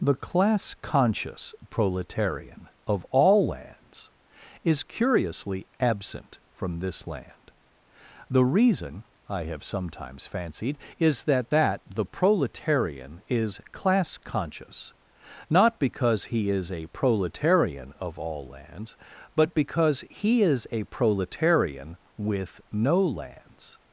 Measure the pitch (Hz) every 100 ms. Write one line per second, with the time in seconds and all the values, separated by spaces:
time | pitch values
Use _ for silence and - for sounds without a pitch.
0 | 139 135 - 175 202 214 - - - 143
1 | 120 - - - - - - - 101 92
2 | 90 - 101 71 65 - 85 _ - 101
3 | - 131 170 208 131 73 - - _ -
4 | - _ _ - - - 165 151 - -
5 | 247 233 92 - - 95 - _ 123 107
6 | - - - - _ - 92 85 90 -
7 | - 71 - - - _ _ _ _ -
8 | - - - 127 127 170 247 165 76 80
9 | - _ - 95 80 80 - 98 90 -
10 | 67 67 - 95 85 - 117 143 - -
11 | 160 143 - 131 120 151 127 98 - 98
12 | 101 - 190 208 127 - - 143 92 71
13 | 67 85 _ 120 110 - - - 190 190
14 | 170 - - 107 85 - - - - _
15 | _ _ - - - 165 226 - 131 -
16 | 120 110 - 117 101 98 87 87 80 -
17 | 131 110 90 - 156 180 110 69 65 -
18 | 90 78 82 76 65 69 73 80 113 -
19 | - - - - 160 - 143 165 156 139
20 | - - 208 240 190 131 - 117 101 -
21 | 117 101 92 - 160 160 87 67 76 90
22 | _ - 104 98 92 - _ 104 120 175
23 | 185 85 67 - - - - - _